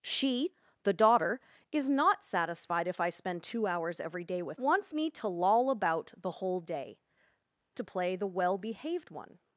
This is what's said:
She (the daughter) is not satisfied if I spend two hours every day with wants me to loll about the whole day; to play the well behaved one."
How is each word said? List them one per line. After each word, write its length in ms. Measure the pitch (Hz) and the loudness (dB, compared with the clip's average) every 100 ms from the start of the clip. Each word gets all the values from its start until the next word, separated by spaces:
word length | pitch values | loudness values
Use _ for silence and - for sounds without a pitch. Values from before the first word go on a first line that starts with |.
She 540 | - - 269 247 330 _ _ _ | -2 0 2 2 -2 _ _ _
(the 120 | 202 | 0
daughter) 460 | 180 220 240 170 247 _ - _ | 6 6 6 2 -4 _ -20 _
is 160 | 302 269 | -2 2
not 360 | 277 330 - | 4 4 2
satisfied 640 | - 185 165 170 - 170 175 | -2 -2 0 -4 -2 0 0
if 120 | 180 | 0
I 120 | 175 | -2
spend 320 | - 185 175 | -2 -6 -6
two 240 | - 233 208 | -4 -2 0
hours 320 | 175 165 170 | 0 -2 -4
every 240 | 160 175 | -8 -8
day 180 | 175 180 | -6 -4
with 200 | 170 160 | -4 -2
wants 340 | 262 370 403 | 2 2 0
me 160 | 302 311 | -4 -4
to 180 | - 214 | -4 -4
loll 440 | 175 180 226 262 | 2 4 4 4
about 400 | 240 175 165 - - | 0 0 0 -4 -10
the 220 | 185 156 | -10 -6
whole 220 | 190 185 | -4 -4
day; 400 | 165 156 - - _ _ _ _ _ _ _ | -4 -6 -8 -14 _ _ _ _ _ _ _
to 100 | - | -12
play 320 | 202 185 180 185 | -6 -2 -2 -2
the 100 | 196 | -2
well 300 | 180 180 190 | 0 2 0
behaved 540 | 214 202 311 349 - | -4 -8 -6 -6 -8
one." 280 | 147 - - _ | -16 -16 -20 _